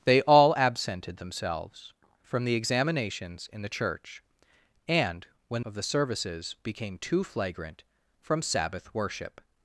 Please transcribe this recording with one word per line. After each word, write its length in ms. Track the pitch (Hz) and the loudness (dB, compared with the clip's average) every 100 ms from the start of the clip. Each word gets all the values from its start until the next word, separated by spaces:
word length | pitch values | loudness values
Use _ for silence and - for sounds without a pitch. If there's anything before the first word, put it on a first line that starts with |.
They 160 | - 127 | 6 4
all 340 | 143 147 147 147 | 10 10 10 6
absented 600 | 127 120 - 92 - 90 | 2 0 -6 -6 -8 -10
themselves 720 | 90 - 95 82 85 - - _ _ _ | -10 -6 -4 -4 -8 -16 -20 _ _ _
from 220 | _ 127 | _ -2
the 100 | 123 | 0
examinations 920 | 117 113 127 147 160 107 - 90 87 - | 0 2 0 2 0 -4 -6 -10 -12 -12
in 100 | 107 | -10
the 60 | 101 | -8
church, 540 | - 107 78 - - _ _ _ _ _ _ - | -4 -4 -4 -12 -20 _ _ _ _ _ _ -2
and, 380 | 165 107 87 - _ _ | 0 0 -4 -14 _ _
when 140 | 117 | -6
of 100 | 117 | -4
the 80 | 101 | -6
services 720 | - 147 139 107 98 82 80 - | -2 0 0 -2 -4 -8 -10 -8
became 360 | - 104 107 92 | -8 -6 -8 -8
too 240 | - 175 | -2 -2
flagrant, 640 | 190 117 95 87 80 - _ _ _ _ | -2 -4 -4 -4 -12 -12 _ _ _ _
from 220 | - 160 | -4 -2
Sabbath 520 | - 120 80 90 - | 0 0 -2 -4 -6
worship. 460 | 113 101 - 85 - _ _ | -4 -4 -4 -10 -14 _ _